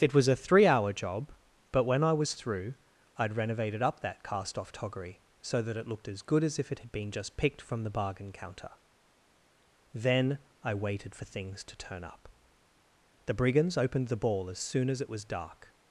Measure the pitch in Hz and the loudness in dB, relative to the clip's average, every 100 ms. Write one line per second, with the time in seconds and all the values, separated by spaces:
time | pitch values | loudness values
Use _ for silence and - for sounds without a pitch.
0 | 151 143 131 127 - 190 196 127 101 98 | 8 6 6 2 6 8 8 6 2 -2
1 | 92 98 147 - _ _ _ - 120 131 | -4 -4 -6 -16 _ _ _ 2 4 4
2 | 160 156 151 - 123 98 101 131 _ _ | 4 2 0 -4 -4 -4 -6 -10 _ _
3 | _ - 110 110 110 113 110 107 127 - | _ -4 -2 0 -2 0 -2 0 -2 -2
4 | 98 - - 101 92 - 92 - 107 95 | -8 -8 -6 -6 -4 -8 -10 -10 -10 -8
5 | 90 95 _ _ - 127 113 110 113 110 | -12 -14 _ _ -4 -2 -2 -6 -6 -8
6 | - 98 - 156 156 147 135 - 120 107 | -8 -12 0 2 2 -2 -4 -6 -8 -8
7 | 104 104 101 - 147 - - 117 110 107 | -6 -6 -8 0 -2 -2 -8 -6 -4 -2
8 | 98 95 101 - 90 92 - - _ _ | -4 -6 -12 -12 -14 -12 -16 -18 _ _
9 | _ _ _ _ _ _ _ _ _ 120 | _ _ _ _ _ _ _ _ _ -2
10 | 123 127 131 143 _ _ 123 104 104 101 | 4 4 4 0 _ _ -4 -2 -2 -4
11 | - - - 107 95 98 - - - 92 | -8 -14 -10 -8 -8 -10 -14 -16 -12 -10
12 | 85 - - _ _ _ _ _ _ _ | -12 -14 -20 _ _ _ _ _ _ _
13 | _ _ - 110 127 135 175 160 127 135 | _ _ -6 0 4 4 2 0 0 0
14 | 123 117 117 98 92 90 - 139 127 127 | -2 -2 0 -2 -4 -8 -4 -2 0 -2
15 | 131 110 104 92 80 - - _ _ | -6 -8 -8 -8 -8 -14 -20 _ _